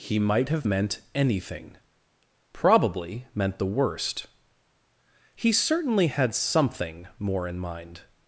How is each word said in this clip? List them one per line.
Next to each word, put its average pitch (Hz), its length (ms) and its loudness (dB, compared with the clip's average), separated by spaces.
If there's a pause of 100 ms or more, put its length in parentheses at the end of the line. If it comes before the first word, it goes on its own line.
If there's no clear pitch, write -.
He 107 160 -2
might 107 320 2
have 151 180 0
meant 101 360 0 (120)
anything, 104 640 -2 (760)
probably 113 800 2
meant 98 240 0
the 98 80 0
worst. 110 640 -2 (1040)
He - 160 2
certainly 233 560 2
had 131 300 0
something 87 720 0 (100)
more 95 300 -2
in 87 100 -6
mind. 85 440 -8 (240)